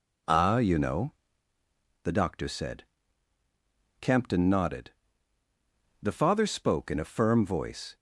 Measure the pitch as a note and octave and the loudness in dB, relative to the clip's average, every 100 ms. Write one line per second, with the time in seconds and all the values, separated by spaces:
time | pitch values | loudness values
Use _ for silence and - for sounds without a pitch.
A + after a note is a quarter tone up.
0 | _ _ - D#2+ F2+ A#2 G#2+ E2 C2+ D2+ | _ _ 0 2 4 2 2 2 2 -2
1 | C#3 _ _ _ _ _ _ _ _ _ | -4 _ _ _ _ _ _ _ _ _
2 | F2+ E2+ E2 - C#2+ - C#2 A#1 _ _ | -4 0 -2 -2 -8 -6 -8 -10 _ _
3 | _ _ _ _ _ _ _ _ _ _ | _ _ _ _ _ _ _ _ _ _
4 | - B2+ B2 F2+ F2+ G2 E2+ B1+ - _ | 0 0 2 2 2 2 0 -6 -14 _
5 | _ _ _ _ _ _ _ _ _ _ | _ _ _ _ _ _ _ _ _ _
6 | G#2 - D#3 G#3 G#3+ - - D#2+ - D2 | -6 0 0 2 -2 -2 0 -2 -2 -6
7 | D2+ - A2+ A#2 F#2+ F2+ A#1 - - - | -4 -2 2 2 2 -2 -6 -10 -16 -18